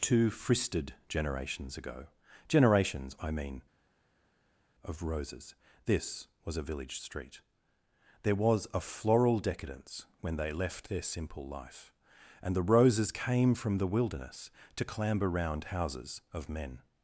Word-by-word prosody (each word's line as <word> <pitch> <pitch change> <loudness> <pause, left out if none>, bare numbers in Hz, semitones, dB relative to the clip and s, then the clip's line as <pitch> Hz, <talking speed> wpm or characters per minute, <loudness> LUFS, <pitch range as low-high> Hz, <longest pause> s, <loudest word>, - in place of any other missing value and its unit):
Two 115 -3 +5
fristed 115 - 0
generations 70 -3 -4
ago - - -10 0.4
(generations, 100 - +5
I - - -5
mean, 70 -4 -5 1.2
of 80 - -9
roses) 80 -3 -6 0.3
this - - 0 0.2
was 85 - -6
a 80 - -2
village 70 -3 -6
street; - - -11 0.8
there 105 -1 +3
was 110 -1 +3
a - - +1
floral 115 +1 +4
decadence - - -6
when 80 - -4
they 75 0 -3
left 90 +2 -5
their - - -3
simple 80 -4 -6
life 70 -2 -13 0.5
and 95 0 -1
the 90 - +2
roses 110 +2 +7
came 125 -1 +3
from 100 -4 -1
the 95 - +1
wilderness 100 - -2 0.2
to - - -1
clamber 105 -3 -1
round 80 -3 -2
houses 80 -10 -5
of - - -8
men. 70 -5 -8
90 Hz, 135 wpm, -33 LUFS, 75-110 Hz, 1.2 s, roses